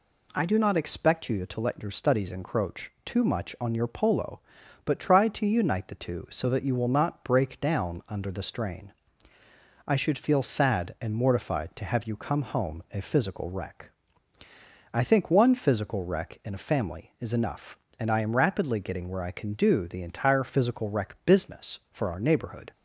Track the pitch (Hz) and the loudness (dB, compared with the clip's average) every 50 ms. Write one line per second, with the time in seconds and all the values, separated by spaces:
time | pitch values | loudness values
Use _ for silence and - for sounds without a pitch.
0 | _ _ _ _ _ _ - - 160 170 208 220 220 208 190 170 151 - - - | _ _ _ _ _ _ -4 -4 0 2 2 2 4 4 2 2 0 -2 -6 2
1 | - 156 165 - - - 113 98 90 - - - 110 120 - - - 101 - - | 2 2 2 2 -2 -4 -2 -2 -4 -6 -6 -4 -4 -4 -4 -4 -8 -8 -8 0
2 | - 151 131 107 98 85 90 92 90 - - 117 101 87 - - - - _ _ | 2 2 2 2 0 -4 -6 -10 -10 -2 -2 -2 -2 -2 -4 -10 -14 -14 _ _
3 | _ - - 240 247 180 104 87 - - - _ 120 117 113 113 117 120 _ - | _ -2 0 2 2 2 0 0 -2 -6 -8 _ -4 -2 0 0 -2 -2 _ 0
4 | - 226 190 113 - - - - _ _ - - - - - _ _ - 143 - | 2 2 2 2 -2 -6 -10 -14 _ _ -20 -20 -20 -20 -20 _ _ -2 -2 -2
5 | - - 185 190 214 226 220 - 220 202 214 233 214 147 98 92 - - - _ | 4 6 6 6 6 4 0 -2 -2 0 2 2 2 2 0 -2 -4 -8 -14 _
6 | - - 87 85 - - - - - 127 123 131 - 135 127 123 120 120 131 143 | -8 -8 -8 -8 -8 -8 -6 -2 0 0 0 0 0 0 0 0 0 2 2 2
7 | 156 170 - _ _ - 127 131 135 127 - _ - 147 170 120 92 87 85 87 | 2 0 -2 _ _ 2 4 4 4 2 -4 _ -2 0 0 0 0 -2 -4 -8
8 | - - 107 101 95 98 90 98 92 - - - 113 98 85 90 98 101 _ _ | -8 -6 -6 -4 -4 -4 -6 -6 -8 -6 -6 -4 -4 -4 -6 -8 -14 -18 _ _
9 | _ _ _ _ - - _ _ _ _ _ _ _ _ _ _ _ - 143 139 | _ _ _ _ -20 -20 _ _ _ _ _ _ _ _ _ _ _ 0 0 2
10 | - 160 143 - - - 147 139 127 - - - 143 131 117 92 85 - - _ | 2 0 -2 0 2 2 2 2 2 0 2 4 4 4 4 2 0 -4 -8 _
11 | - 110 107 113 123 131 123 117 - - 92 76 78 82 _ - 107 - 120 117 | -4 -4 -2 2 4 4 4 4 2 -2 -2 -2 -2 -4 _ -10 -6 -2 -2 -2
12 | - 110 107 - - - 143 147 127 - - 131 98 78 78 85 - _ - 101 | -2 -2 -8 -8 -2 -2 -2 -2 -2 -2 -2 -2 -2 -2 -6 -10 -12 _ -8 -8
13 | - - - 147 110 95 - - 82 87 92 95 80 - - _ - - _ _ | -6 2 2 2 2 2 -4 -6 -6 -6 -4 -6 -8 -8 -12 _ -20 -20 _ _
14 | _ _ _ _ _ _ _ _ - - - - - - - - _ _ - 117 | _ _ _ _ _ _ _ _ -20 -20 -20 -20 -20 -20 -20 -20 _ _ -2 -2
15 | 123 - 226 208 - - 165 190 233 254 254 247 - 147 123 104 107 - - 101 | 4 4 4 2 4 4 6 6 6 6 4 4 4 2 2 2 0 -4 -4 -4
16 | 87 87 87 78 82 - - - _ 110 98 92 - - 156 139 107 85 78 80 | -4 -2 -2 -4 -4 -6 -10 -12 _ -8 -8 -8 -2 0 0 0 0 -2 -6 -10
17 | - _ _ _ 120 107 117 120 117 90 - - - - - _ _ _ _ - | -14 _ _ _ -4 -2 0 0 0 -2 -4 -8 -14 -20 -20 _ _ _ _ -6
18 | 117 113 110 110 110 107 113 127 143 175 - - 180 139 117 104 92 - 90 90 | -2 0 0 0 0 0 2 2 2 2 2 -2 -2 -2 -2 -4 -2 -4 -6 -6
19 | 87 90 92 92 87 90 - - - 104 104 - 202 220 175 110 87 87 - 92 | -6 -6 -6 -4 -4 -6 -6 -6 -6 -6 -2 2 2 4 4 2 0 -4 -6 -8
20 | 90 87 - - - 135 139 135 127 - - 139 123 120 - - 113 104 101 104 | -8 -8 -8 0 2 2 2 2 0 0 0 0 0 0 -2 -4 -6 -2 -2 -4
21 | 101 - - _ _ - 185 196 - - - - - - - - _ _ _ - | -4 -4 -10 _ _ 4 4 4 4 -2 -6 -12 -10 -10 -10 -12 _ _ _ -4
22 | 110 92 85 92 107 151 160 131 - - - 78 - - _ _ | -4 -2 -2 -2 2 2 2 2 0 -6 -12 -14 -16 -18 _ _